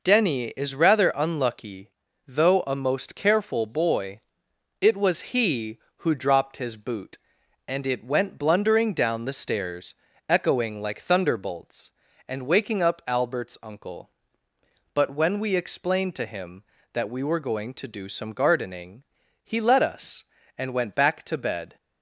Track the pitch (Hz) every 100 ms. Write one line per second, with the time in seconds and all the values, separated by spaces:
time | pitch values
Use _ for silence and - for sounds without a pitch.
0 | - 214 208 135 117 - 139 135 170 208
1 | 214 - 160 160 127 - 107 95 101 _
2 | _ _ - 127 165 190 - 139 131 131
3 | - - 202 220 - 123 110 135 170 120
4 | 98 101 _ _ _ _ _ _ 208 196
5 | 196 165 - 254 226 123 110 110 _ _
6 | 165 147 135 135 - - 123 110 117 113
7 | 95 - _ _ _ _ - 139 135 123
8 | 123 151 196 - 147 185 208 220 226 151
9 | 117 117 117 139 - 110 90 87 - -
10 | _ _ - 180 170 131 113 104 107 107
11 | - 180 170 113 95 85 - - - _
12 | _ _ - 135 127 185 214 208 170 170
13 | - 123 123 123 120 - 110 104 95 85
14 | - _ _ _ _ _ _ _ _ -
15 | 139 143 160 202 214 185 175 - 175 185
16 | 190 - 113 101 87 92 _ _ _ 120
17 | 107 127 143 165 135 107 107 - 127 104
18 | 95 - 110 110 143 165 98 90 87 107
19 | _ _ _ _ _ 226 220 262 120 -
20 | - - _ _ _ - 131 123 117 113
21 | 143 - - 147 117 87 85 - _ _